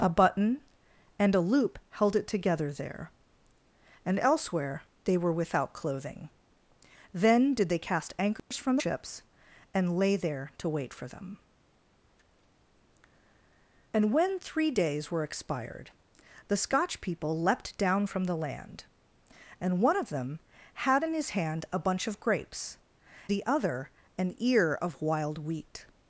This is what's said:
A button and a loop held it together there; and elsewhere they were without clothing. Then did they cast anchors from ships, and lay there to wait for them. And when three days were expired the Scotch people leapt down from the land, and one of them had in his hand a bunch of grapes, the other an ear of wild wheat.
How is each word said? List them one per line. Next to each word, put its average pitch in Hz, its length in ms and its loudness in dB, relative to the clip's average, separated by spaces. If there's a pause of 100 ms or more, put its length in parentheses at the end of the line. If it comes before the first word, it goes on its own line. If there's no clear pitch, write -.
A - 80 4
button 202 520 4 (580)
and 202 160 4
a 180 100 4
loop 240 320 2 (120)
held 208 260 2
it 208 100 2
together 165 480 -2
there; - 380 -10 (920)
and 185 140 0
elsewhere 165 640 0 (220)
they 185 120 2
were 175 160 2
without 160 420 -2
clothing. 143 580 -8 (840)
Then 233 400 6
did 196 160 2
they 175 80 0
cast - 400 -4
anchors 208 400 -4
from 262 220 0
ships, - 440 -4 (520)
and 180 240 2
lay 196 160 4
there 143 440 -4
to 170 100 -4
wait 151 260 -4
for 127 140 -12
them. - 300 -14 (2500)
And 214 200 4
when 370 260 4
three 311 320 0
days 151 420 0
were 165 120 0
expired - 680 -8 (600)
the 202 80 2
Scotch - 440 0
people 160 400 -4
leapt - 380 0
down 196 260 2
from 185 200 -4
the 180 120 -2
land, 139 480 -8 (720)
and 180 220 0
one 311 160 4
of 349 140 -2
them 139 280 -6 (460)
had 269 180 4
in 320 120 0
his 311 160 -2
hand 160 420 -2
a 180 60 -2
bunch 185 280 -2
of 208 140 -6
grapes, - 560 -4 (520)
the 202 180 0
other 175 440 -2 (280)
an 185 220 -2
ear 220 340 4
of - 260 -4
wild 156 380 -2
wheat. 156 480 -8 (240)